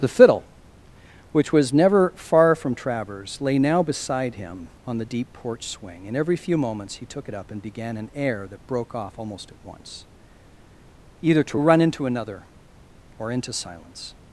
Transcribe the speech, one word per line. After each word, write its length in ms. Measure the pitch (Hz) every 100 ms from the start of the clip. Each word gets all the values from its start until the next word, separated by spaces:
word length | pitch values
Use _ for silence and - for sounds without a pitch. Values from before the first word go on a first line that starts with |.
The 60 | 131
fiddle, 360 | - 240 104 - - - - - - - - -
which 220 | 156 143
was 180 | 151 131
never 400 | 143 190 202 185 -
far 380 | - 160 165
from 180 | 160 135
Travers, 680 | 120 131 117 104 101 98 -
lay 200 | 139 135
now 240 | 143 170
beside 500 | 156 147 - 131 127
him 360 | 110 90 92 85 -
on 140 | - 117
the 80 |
deep 300 | 110 120 127
porch 320 | - 120 117
swing, 420 | - - 95 87 98
and 80 |
every 220 | 127 156 175
few 200 | - 165
moments 380 | 123 107 98
he 100 | -
took 220 | 120 - -
it 80 |
up 160 | 101 95
and 100 | 107
began 360 | 107 101 113 110
an 120 | 110
air 320 | 143 139 107 98
that 180 | 98
broke 300 | - 123 117
off 240 | 120 98 -
almost 320 | 110 98 -
at 60 | -
once, 440 | 98 80 - - - - - - - - - - - - - -
either 220 | 165 156
to 140 | - 147
run 240 | 151 165
into 240 | 165 -
another, 420 | 135 120 107 95 - - - - - - - -
or 120 | 110
into 220 | 123 123
silence. 640 | 117 98 85 80 - - - -